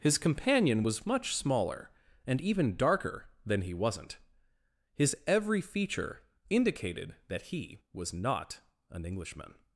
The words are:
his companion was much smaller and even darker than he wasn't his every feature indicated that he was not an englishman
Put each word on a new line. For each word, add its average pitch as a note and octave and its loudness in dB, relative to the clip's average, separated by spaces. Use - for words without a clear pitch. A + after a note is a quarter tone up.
his D3 4
companion E3 4
was A2 0
much B3+ 0
smaller A2 0
and C3 0
even E3 2
darker D3+ 0
than G#2 2
he F2+ -6
wasn't F#2 -4
his C#3+ 2
every G#3 2
feature - -4
indicated G3+ 0
that F2+ -4
he C3 -8
was F2+ -8
not F#2 -4
an E2+ -8
englishman F2 -10